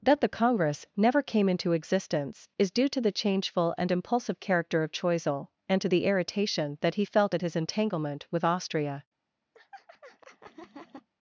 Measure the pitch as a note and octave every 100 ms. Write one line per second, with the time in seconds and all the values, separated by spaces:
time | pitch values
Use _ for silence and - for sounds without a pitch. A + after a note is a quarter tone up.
0 | - D4 A3+ - A#3 A#3 D#3 D3 - -
1 | A3 C#4+ - G#3+ G3 F3+ F3 E3 - F#3+
2 | - D#3 C#3 - - - G3 - C4+ C4+
3 | A3+ - G#3 F#3+ - - E3+ - F3 F3+
4 | - B3 - F#3 - F3 E3 E3 D#3 -
5 | F3+ E3+ D#3+ C#3 C#3+ _ - F#3+ F#3 F3
6 | - G3 E3+ G#3 G#3 - D3 D3 E3+ F#3
7 | G3+ G#3+ G#3 E3+ F3 E3+ E3 - G#3+ E3+
8 | D3+ C#3+ - E3+ E3+ F3 - D#3+ D3 C#3
9 | _ _ _ _ _ - _ G5 - -
10 | C5+ _ - - - - E4+ A3+ E4+ C4
11 | _ _